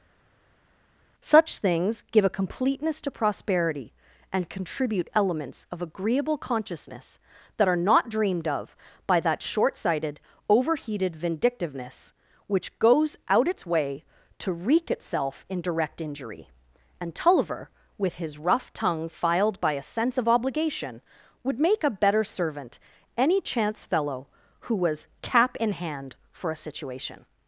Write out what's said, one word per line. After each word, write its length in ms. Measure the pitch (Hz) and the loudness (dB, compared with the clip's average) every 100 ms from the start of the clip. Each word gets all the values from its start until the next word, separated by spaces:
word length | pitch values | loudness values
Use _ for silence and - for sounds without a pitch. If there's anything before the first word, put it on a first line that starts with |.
| _ _ _ _ _ _ _ _ _ _ _ _ | _ _ _ _ _ _ _ _ _ _ _ _
Such 360 | - 302 330 - | 6 6 6 -2
things 460 | 196 165 185 233 - | 0 2 2 0 2
give 140 | 220 | 4
a 40 | 190 | 4
completeness 720 | - 190 - 254 269 311 302 | 0 -4 0 -2 0 -2 -2
to 100 | 277 | -6
prosperity, 840 | - 214 202 - 180 165 143 113 _ _ _ _ | -2 -2 -2 0 0 0 -2 -10 _ _ _ _
and 160 | 196 175 | -4 -4
contribute 600 | 185 185 - 254 202 - | -6 -8 -2 0 0 0
elements 500 | - 196 160 135 - - | 0 0 -2 -6 -8 -10
of 100 | 165 | -8
agreeable 560 | 170 - 208 254 277 302 | -8 -4 0 0 0 -4
consciousness 840 | - 226 214 160 - 120 - - _ - - | -2 -4 -2 -8 -8 -10 -10 -12 _ -20 -20
that 140 | - 190 | 0 2
are 80 | 175 | 4
not 320 | 180 277 254 | 4 4 2
dreamed 400 | 220 208 175 156 | -2 0 0 -2
of 280 | 135 104 _ - - - | -4 -6 _ -20 -12 0
by 140 | 175 | 2
that 220 | 160 151 | 2 -2
short 360 | - - 247 - | -2 0 0 0
sighted, 420 | 190 160 151 147 _ _ - | -2 0 -2 -8 _ _ 2
overheated 680 | 214 262 320 - 208 185 160 | 4 4 -2 -2 -2 -2 -2
vindictiveness 1000 | 170 160 240 240 165 131 123 - - _ _ _ - | -4 2 0 0 -6 -6 -8 -8 -10 _ _ _ -4
which 300 | 196 - _ | -4 -4 _
goes 380 | 226 285 311 - - | 4 6 2 -4 2
out 220 | 202 269 | 2 2
its 160 | - 170 | -4 -2
way 380 | 165 143 143 _ _ _ _ | 0 0 -6 _ _ _ _
to 160 | - | -6
wreak 360 | 170 190 320 - | -4 2 2 2
itself 560 | 208 - 165 139 - - | -4 -2 -2 -2 -6 -8
in 120 | 185 | -4
direct 380 | 175 165 156 - | -2 -2 -2 -4
injury. 480 | 156 147 120 87 76 _ _ _ _ _ | -8 -8 -10 -12 -16 _ _ _ _ _
And 120 | 170 | -8
Tulliver, 560 | - 339 370 160 123 127 _ _ - | 2 4 4 2 -6 -8 _ _ -4
with 180 | 190 - | -4 -2
his 240 | 160 147 | -8 -4
rough 320 | 160 247 - | 0 0 0
tongue 380 | - 190 160 160 | -4 -2 -2 -6
filed 500 | - 170 175 214 202 | -2 0 2 0 0
by 140 | 160 | -2
a 100 | 143 | -2
sense 340 | - 220 247 254 | -2 0 0 0
of 100 | 226 | 2
obligation, 720 | 233 254 302 320 - 135 117 _ - - _ | 2 2 -2 -2 -4 -8 -10 _ -20 -20 _
would 160 | 254 240 | -6 0
make 240 | 320 427 | 2 2
a 60 | 294 | 0
better 340 | 202 202 214 | 2 2 4
servant 560 | 208 - 165 143 131 - - _ _ - | 0 -2 -4 -4 -12 -16 -18 _ _ 0
any 240 | 277 381 | 2 2
chance 440 | - 240 214 214 - | 0 0 0 -2 -2
fellow 420 | 170 147 131 139 _ _ _ | -2 -2 -6 -12 _ _ _
who 140 | - 208 | -4 0
was 320 | 175 156 - _ | 0 0 -8 _
cap 360 | - 240 254 - | 0 2 2 2
in 140 | 220 | 2
hand 420 | 165 170 143 135 - _ | 0 -4 -6 -8 -14 _
for 180 | - 175 | -6 -4
a 60 | 156 | -4
situation. 720 | 156 - 139 127 - - - _ | -8 -8 -8 -8 -8 -10 -20 _